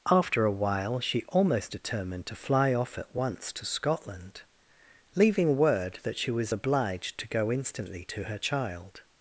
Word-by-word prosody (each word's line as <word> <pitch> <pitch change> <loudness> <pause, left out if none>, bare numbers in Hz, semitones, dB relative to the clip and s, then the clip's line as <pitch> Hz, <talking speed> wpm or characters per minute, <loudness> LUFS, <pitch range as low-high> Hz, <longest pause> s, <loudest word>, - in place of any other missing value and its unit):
After 180 -11 +5
a 105 - +4
while 100 +4 -1
she 120 -1 0
almost 185 0 +3
determined 90 -5 -5
to - - -7
fly 135 -1 +3
off 125 +1 -2
at - - -9
once 125 -1 -3
to - - -9
Scotland, 95 -1 -3 0.7
leaving 190 -8 +5
word 95 -12 +3
that 115 -3 -4
she 130 - 0
was 115 -1 -1
obliged 110 -4 -1
to - - -5
go 110 0 0
instantly 105 -8 -4
to 100 +1 -7
her 105 +1 -6
child. 100 -8 -4
115 Hz, 165 wpm, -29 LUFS, 100-135 Hz, 0.7 s, After